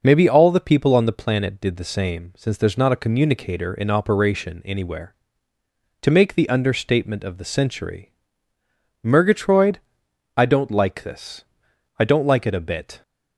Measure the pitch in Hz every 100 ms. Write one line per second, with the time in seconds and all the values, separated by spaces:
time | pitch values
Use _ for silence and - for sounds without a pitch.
0 | 135 151 180 139 175 175 - 147 139 123
1 | 113 - - 107 101 101 101 90 90 -
2 | 92 87 87 _ 113 104 107 120 131 127
3 | 113 117 156 131 - 92 87 101 104 104
4 | 104 101 104 98 87 85 95 98 87 80
5 | 80 _ _ _ _ _ _ _ _ _
6 | - 165 196 - 156 127 127 120 - 120
7 | 107 104 98 90 87 - 135 - - 87
8 | - _ _ _ _ _ _ _ _ _
9 | 113 143 185 208 - 190 196 190 _ _
10 | _ _ _ - 123 139 139 104 107 -
11 | - - - - _ _ _ _ _ -
12 | 110 147 143 131 110 95 82 82 - -
13 | _ _ _